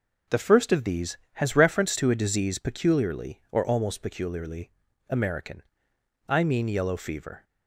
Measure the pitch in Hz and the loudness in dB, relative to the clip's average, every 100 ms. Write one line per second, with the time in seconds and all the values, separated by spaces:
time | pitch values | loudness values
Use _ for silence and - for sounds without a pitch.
0 | _ _ _ 117 - 226 - 170 110 85 | _ _ _ -2 6 6 6 0 0 -4
1 | 87 - _ - 143 143 160 - 190 - | -4 -10 _ -4 2 6 6 4 -2 0
2 | 131 117 104 101 98 92 - - 170 156 | 0 0 0 0 -2 -2 -8 -2 2 2
3 | 101 67 64 - _ 110 104 117 107 - | 0 -4 -8 -12 _ -2 0 0 -2 -4
4 | 98 - 90 85 82 82 85 _ _ _ | -10 -6 -6 -6 -8 -10 -12 _ _ _
5 | _ 127 101 80 - - _ _ _ _ | _ -2 -2 -4 -10 -18 _ _ _ _
6 | _ _ - 143 170 123 117 101 92 90 | _ _ -4 0 2 0 0 0 -2 -4
7 | - 76 - - _ _ | -6 -8 -10 -16 _ _